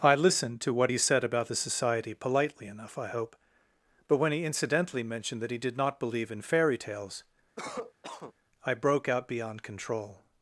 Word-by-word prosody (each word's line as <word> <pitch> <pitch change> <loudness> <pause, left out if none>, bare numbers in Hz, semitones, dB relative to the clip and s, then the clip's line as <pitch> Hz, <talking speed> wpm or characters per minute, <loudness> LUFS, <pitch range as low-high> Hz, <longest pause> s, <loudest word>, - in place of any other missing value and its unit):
I 140 -1 +10
listened 145 -8 +3
to 135 - 0
what 125 +1 +4
he 125 0 0
said 120 - +5
about 120 -1 0
the - - -6
society 115 -3 0
politely 135 -2 0
enough, 105 +2 -13
I - - -5
hope; 115 -1 -6 0.7
but 145 - +6
when 155 +1 +3
he 160 +3 -1
incidentally 150 -3 0
mentioned 115 +1 -5
that 120 +1 -4
he 120 - -3
did 125 +1 -4
not 140 0 0
believe 115 -2 -3
in 105 -1 -9
fairy 160 -1 +4
tales, 105 -4 -9 1.4
I - - +1
broke 140 -1 +2
out 125 -1 0
beyond 110 -3 -6
control. 100 -1 -7
120 Hz, 180 wpm, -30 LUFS, 115-140 Hz, 1.4 s, I